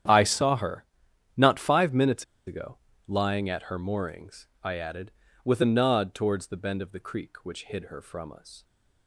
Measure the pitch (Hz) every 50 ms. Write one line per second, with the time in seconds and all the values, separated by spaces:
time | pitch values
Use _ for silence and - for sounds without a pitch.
0 | _ - 107 107 104 - - - 143 139 139 117 101 85 90 - _ _ _ _
1 | _ _ _ _ _ _ _ 120 135 135 - - - - 147 165 185 160 127 127
2 | 135 135 120 - - _ _ _ _ 95 87 82 - - - _ _ _ _ _
3 | _ - 98 101 101 101 101 101 101 95 90 87 - - 95 90 90 95 104 101
4 | 95 82 82 87 85 95 - - - _ _ _ - 95 90 85 82 80 85 87
5 | 95 - _ _ _ _ _ _ _ 127 123 113 127 117 113 120 123 131 123 110
6 | 101 95 _ - 110 107 101 95 - - 101 90 - 98 98 95 95 95 98 92
7 | _ - - 110 85 _ - - _ 87 82 - - - 104 95 - - 78 71
8 | - - - 87 82 78 60 - _ - - - _ _ _ _ _ _ _ _
9 | _